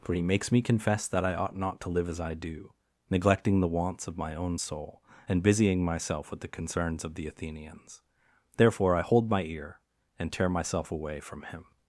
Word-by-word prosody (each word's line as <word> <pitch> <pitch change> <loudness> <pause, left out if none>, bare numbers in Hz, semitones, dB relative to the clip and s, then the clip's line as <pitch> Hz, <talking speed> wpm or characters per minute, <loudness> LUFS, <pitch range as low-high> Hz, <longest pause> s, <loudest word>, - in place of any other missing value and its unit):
For - - -3
he 90 - 0
makes 95 +6 +1
me 120 0 +6
confess 110 -2 +1
that 90 - 0
I 95 -2 0
ought 95 +2 -3
not 95 0 -4
to - - -7
live 85 0 -1
as 85 0 -7
I 80 -1 -4
do, 80 -1 -11 0.4
neglecting 95 +1 +4
the 90 - +3
wants 85 +1 -3
of - - -9
my 80 0 -6
own 85 0 -4
soul, - - -7 0.2
and 90 -3 +1
busying 105 -3 +5
myself 85 -1 -3
with - - -10
the - - -10
concerns 85 0 -4
of 80 -1 -9
the 80 -4 -8
Athenians; 80 0 -12 0.5
therefore 100 -6 +5
I 85 - +2
hold 115 +6 +4
my 100 -3 +2
ear 80 -2 -10 0.4
and 85 -1 -4
tear 95 - +1
myself 85 -2 -2
away 75 -2 -6
from - - -13
him. - - -13
90 Hz, 205 wpm, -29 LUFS, 80-95 Hz, 0.5 s, me